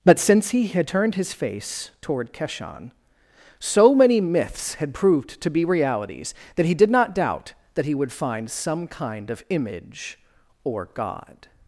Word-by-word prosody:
But 175 -2 +9
since 205 -1 +5
he 245 0 +1
had 175 -6 -1
turned 200 +2 +1
his 190 0 -3
face - - -6
toward - - -5
Keshan, - - -9 0.7
so 225 +5 +6
many 245 -5 +6
myths 170 -1 -2
had 150 -4 -6
proved 175 -3 +1
to 175 - -2
be 165 +2 +1
realities 130 - -1 0.2
that 175 - +2
he 175 +2 +2
did 215 +6 +6
not 240 -4 +4
doubt 185 -3 -3 0.2
that 160 - -1
he 150 0 -1
would 140 -4 -3
find 110 -3 -5
some 165 +6 -4
kind 110 -7 -9
of 115 - -8
image - - -6 0.5
or - - -5
god. - - -9
175 Hz, 165 wpm, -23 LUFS, 140-205 Hz, 0.7 s, But